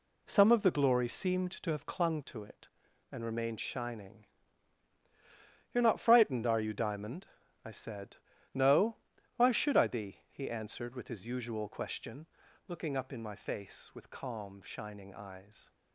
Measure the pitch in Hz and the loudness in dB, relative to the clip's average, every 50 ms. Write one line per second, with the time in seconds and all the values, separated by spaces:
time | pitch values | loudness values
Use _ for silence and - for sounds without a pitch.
0 | _ _ _ _ _ - - - 202 220 233 214 - 165 131 - 143 131 127 123 | _ _ _ _ _ 0 6 6 8 8 8 6 4 2 4 4 4 4 4 4
1 | 123 120 - - - 185 180 180 185 180 - - - 170 156 147 - - - - | 2 0 -2 -2 0 0 0 0 0 -2 -6 -6 -4 -4 -4 -4 -6 -10 -2 0
2 | 175 165 160 151 139 - - 117 104 107 - _ - _ _ _ _ _ _ _ | 0 0 0 -2 -6 -6 -8 -8 -8 -8 -14 _ -20 _ _ _ _ _ _ _
3 | _ _ - 120 117 117 113 117 117 117 113 107 - - - 131 120 120 117 110 | _ _ -8 -6 -4 -2 -2 -2 -2 -2 -4 -4 -6 -6 -6 -4 -4 -4 -6 -8
4 | 101 98 104 107 107 _ _ _ _ _ _ _ _ _ _ _ _ _ _ _ | -10 -14 -16 -18 -20 _ _ _ _ _ _ _ _ _ _ _ _ _ _ _
5 | _ _ _ _ _ - - - - - _ _ _ _ _ 240 233 233 - - | _ _ _ _ _ -20 -20 -20 -20 -20 _ _ _ _ _ 2 4 4 2 4
6 | - - 233 240 220 - 135 120 110 120 113 113 110 107 104 110 113 107 104 101 | 6 8 8 8 8 6 2 0 2 2 2 2 0 -2 -2 0 0 -2 0 -2
7 | 101 107 135 185 - - _ _ _ _ _ _ _ 113 107 - - 120 107 101 | -4 -6 -6 -8 -10 -14 _ _ _ _ _ _ _ -12 -12 -10 -10 -10 -8 -8
8 | 101 - - - _ _ _ _ _ _ _ 135 135 135 139 160 208 233 226 _ | -10 -12 -14 -20 _ _ _ _ _ _ _ 2 4 6 6 6 4 2 -2 _
9 | _ _ _ _ _ _ _ - 240 254 240 - - 294 269 185 123 107 - 113 | _ _ _ _ _ _ _ 4 4 4 4 2 0 4 4 4 4 4 0 -2
10 | 104 98 - _ _ _ _ - 139 120 117 113 110 104 - - 120 120 123 131 | -4 -4 -10 _ _ _ _ -6 -4 -4 -4 -4 -6 -6 -6 -6 -8 -6 -6 -8
11 | 107 - 117 95 95 117 123 127 113 120 113 107 107 98 - - 107 101 - - | -6 -6 -8 -8 -6 -4 -4 -4 -4 -4 -4 -4 -4 -6 -4 -6 -4 -4 -4 -8
12 | - 123 113 143 165 _ _ _ _ - _ _ _ - 175 165 - 156 139 135 | -8 -10 -10 -12 -14 _ _ _ _ -20 _ _ _ -10 -8 -6 -4 -2 -2 -2
13 | 123 _ - 117 113 107 101 - - - 123 104 101 - - - - - _ 117 | -4 _ -8 -8 -6 -8 -8 -8 -6 -6 -4 -4 -6 -10 -12 -14 -14 -12 _ -14
14 | - _ - - - 131 117 110 104 98 98 98 95 - - - 110 107 104 101 | -14 _ -12 -8 -6 -6 -4 -6 -6 -8 -10 -14 -14 -12 -10 -8 -8 -8 -8 -10
15 | 98 98 - - 104 98 95 92 98 104 104 - - - _ _ _ _ | -12 -12 -12 -12 -12 -10 -12 -14 -16 -18 -20 -20 -20 -20 _ _ _ _